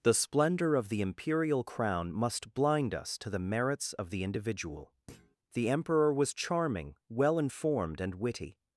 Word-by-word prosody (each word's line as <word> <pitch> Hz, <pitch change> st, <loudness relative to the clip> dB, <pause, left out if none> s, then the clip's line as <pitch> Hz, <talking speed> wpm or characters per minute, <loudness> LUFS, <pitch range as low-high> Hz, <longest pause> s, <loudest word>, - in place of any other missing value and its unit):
The 115 Hz, -1 st, +7 dB
splendor 160 Hz, +2 st, +3 dB
of 125 Hz, -8 st, +2 dB
the 110 Hz, -2 st, -1 dB
Imperial 150 Hz, -, 0 dB
crown 90 Hz, -8 st, -2 dB
must 110 Hz, +1 st, -2 dB
blind 145 Hz, -4 st, +3 dB
us -, -, -5 dB
to -, -, -8 dB
the 100 Hz, -, -2 dB
merits 115 Hz, +9 st, -1 dB
of 105 Hz, -4 st, -7 dB
the 95 Hz, 0 st, -4 dB
individual; 95 Hz, -7 st, -5 dB, 0.6 s
the 120 Hz, -2 st, 0 dB
Emperor 150 Hz, +2 st, +4 dB
was 140 Hz, 0 st, +2 dB
charming, 130 Hz, -, -1 dB, 0.2 s
well 140 Hz, +8 st, +3 dB
informed, 135 Hz, -, -1 dB
and 95 Hz, 0 st, -4 dB
witty. 120 Hz, +5 st, -5 dB
120 Hz, 160 wpm, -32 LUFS, 100-150 Hz, 0.6 s, The